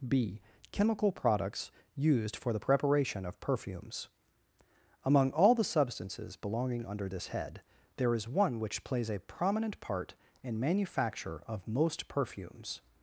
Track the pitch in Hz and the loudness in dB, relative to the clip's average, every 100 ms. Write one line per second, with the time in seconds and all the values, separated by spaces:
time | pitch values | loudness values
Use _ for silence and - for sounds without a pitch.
0 | 123 131 117 104 - _ - - 214 220 | 2 2 2 -4 -14 _ -8 2 2 4
1 | 208 - 120 104 98 - - - _ - | 0 2 2 4 0 -4 -10 -14 _ 0
2 | 151 127 107 - 127 107 - 139 143 147 | 4 4 2 -2 -2 -2 2 2 4 2
3 | 135 101 92 - - 127 - 90 110 - | 2 -4 -6 -6 -2 -2 -4 -10 -10 -12
4 | - _ _ _ _ _ _ _ _ _ | -12 _ _ _ _ _ _ _ _ _
5 | 135 143 135 151 196 240 202 156 127 - | 4 6 6 6 6 6 2 2 2 -2
6 | 101 - 98 98 101 110 127 120 110 104 | -8 -8 -10 -6 -2 -2 0 -2 -4 -4
7 | 98 92 - 104 76 80 _ _ _ - | -4 -4 -4 -4 -6 -10 _ _ _ 0
8 | 123 117 110 151 185 117 107 - - 123 | 2 2 0 0 2 0 -4 -6 -2 -2
9 | 110 101 - - 185 208 220 - - 95 | 0 -4 -6 -2 0 0 -4 -6 -4 -4
10 | 87 - _ _ 131 110 135 196 190 - | -4 -14 _ _ -6 -2 0 0 0 0
11 | 117 - 92 80 - 107 - 117 160 - | -2 -2 -8 -8 -6 -8 -4 0 0 0
12 | - - 123 - 87 - - - _ _ | -4 -2 -2 -4 -12 -12 -12 -12 _ _